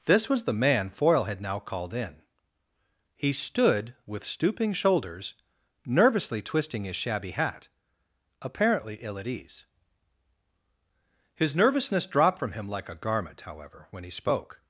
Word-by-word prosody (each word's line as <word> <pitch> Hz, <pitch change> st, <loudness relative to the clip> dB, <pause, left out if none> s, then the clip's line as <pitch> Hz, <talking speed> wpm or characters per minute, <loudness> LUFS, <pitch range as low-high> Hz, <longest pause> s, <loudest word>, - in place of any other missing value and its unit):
This 215 Hz, +6 st, +5 dB
was 260 Hz, -4 st, 0 dB
the -, -, 0 dB
man 115 Hz, -3 st, +3 dB
Foyle 155 Hz, +12 st, +3 dB
had 100 Hz, -2 st, -6 dB
now 100 Hz, 0 st, -4 dB
called 90 Hz, -2 st, -8 dB
in. 120 Hz, -6 st, -6 dB, 0.9 s
He 140 Hz, 0 st, 0 dB
stood, 130 Hz, -, +1 dB
with 105 Hz, -1 st, -8 dB
stooping 210 Hz, +4 st, 0 dB
shoulders, 170 Hz, -, 0 dB, 0.5 s
nervously 170 Hz, -, +4 dB
twisting 155 Hz, -8 st, -2 dB
his 95 Hz, -2 st, -5 dB
shabby 105 Hz, -6 st, -3 dB
hat, -, -, -3 dB, 0.7 s
apparently 205 Hz, -, 0 dB
ill 105 Hz, -4 st, -8 dB
at 100 Hz, -, -9 dB
ease. 125 Hz, -3 st, -8 dB, 1.7 s
His 155 Hz, -1 st, 0 dB
nervousness 235 Hz, -3 st, +3 dB
dropped 185 Hz, 0 st, +4 dB
from 125 Hz, -6 st, -4 dB
him 105 Hz, -2 st, -8 dB
like 100 Hz, -3 st, -7 dB
a 85 Hz, -, -10 dB
garment, 110 Hz, -5 st, -4 dB
however, -, -, -16 dB
when 90 Hz, -, -13 dB
he 90 Hz, -, -13 dB
spoke. 90 Hz, -, -3 dB
120 Hz, 145 wpm, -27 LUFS, -, 1.7 s, This